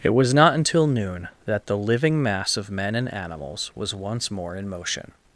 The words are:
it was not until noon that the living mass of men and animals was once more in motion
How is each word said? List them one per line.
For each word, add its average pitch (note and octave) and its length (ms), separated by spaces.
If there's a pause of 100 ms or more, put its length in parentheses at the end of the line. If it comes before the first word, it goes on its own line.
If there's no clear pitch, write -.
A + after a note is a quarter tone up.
it G#2 120
was B2+ 180
not D3 220
until D#3 320
noon F#2+ 400 (180)
that G#2+ 220
the G#2 100
living C3 460
mass G2 340
of G2+ 140
men G2 240
and B2 180
animals E2 640
was G#2 180
once G2+ 380
more F2+ 240
in G2 120
motion F2 440 (240)